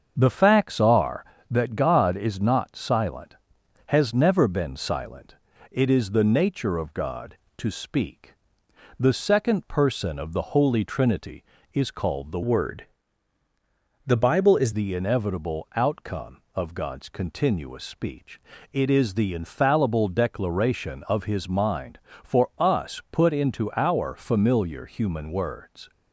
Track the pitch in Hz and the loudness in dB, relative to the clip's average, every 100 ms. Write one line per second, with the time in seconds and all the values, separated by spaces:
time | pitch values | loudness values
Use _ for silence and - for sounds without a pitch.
0 | _ - 127 - 196 214 - - 110 117 | _ 2 2 6 6 6 2 2 4 4
1 | 67 - - _ _ 117 120 113 143 165 | 2 -6 -16 _ _ -2 -2 0 2 4
2 | 92 92 110 95 104 127 - - - 117 | 2 0 -4 0 0 0 -2 -14 -2 0
3 | 101 64 - - _ _ _ _ - 151 | 0 -6 -16 -20 _ _ _ _ 0 0
4 | 127 120 160 190 117 92 78 65 - 76 | 2 2 4 4 2 0 -6 -8 -6 -6
5 | 57 - - _ _ _ - - 131 131 | -6 -16 -20 _ _ _ -10 -2 2 2
6 | 101 107 107 120 196 - 107 85 78 - | 2 2 4 4 2 -2 -4 -2 -4 -6
7 | 71 62 60 - _ - 110 - - 147 | -6 -6 -14 -20 _ -6 -6 -6 -6 -4
8 | 90 _ - _ _ _ _ _ - - | -4 _ -20 _ _ _ _ _ -20 0
9 | 131 127 - 208 240 202 - - 143 - | 2 2 0 0 2 -2 -2 0 0 0
10 | 90 73 78 87 - 143 143 117 101 - | -6 -6 -4 -4 0 2 2 2 -2 0
11 | 127 101 - - _ _ _ 139 135 - | 2 0 -6 -18 _ _ _ -4 -4 -2
12 | 95 69 73 87 120 113 73 - - _ | -4 -4 -6 -4 0 0 0 -8 -20 _
13 | _ _ _ _ _ _ _ _ _ _ | _ _ _ _ _ _ _ _ _ _
14 | - 120 120 165 196 180 127 101 101 90 | 0 2 4 4 4 4 2 0 -2 -2
15 | 95 123 104 90 82 80 - - 131 156 | 0 0 0 -4 -4 -6 -6 -2 -2 -2
16 | - 85 - - _ - 82 85 76 67 | -10 -10 -10 -18 _ -8 -6 -6 -8 -8
17 | - - 90 - 143 92 67 64 - - | -14 -8 -8 -2 0 0 -4 -12 -16 -8
18 | 104 - _ - _ - - 139 135 139 | -8 -8 _ -20 _ -20 -8 -4 2 2
19 | 120 95 101 85 82 - 135 156 131 113 | 2 0 -2 -4 -10 0 2 2 2 0
20 | 104 90 117 - 92 87 120 117 - 67 | 0 0 -2 -2 -2 0 0 -2 -8 -10
21 | - 107 107 101 92 95 107 82 65 - | -4 -4 -2 -6 -2 -2 0 -2 -8 -20
22 | _ - - 127 - - 175 123 - - | _ -20 0 2 2 0 0 0 -4 -14
23 | _ - 165 147 139 - 104 - 147 151 | _ 0 2 2 -2 -2 -4 0 0 0
24 | 69 - - 110 101 120 90 67 - - | -4 -8 -2 2 4 2 0 -6 -12 -6
25 | 107 80 76 90 82 60 - - - _ | -4 -4 -6 -4 -4 -8 -16 -20 -20 _
26 | _ | _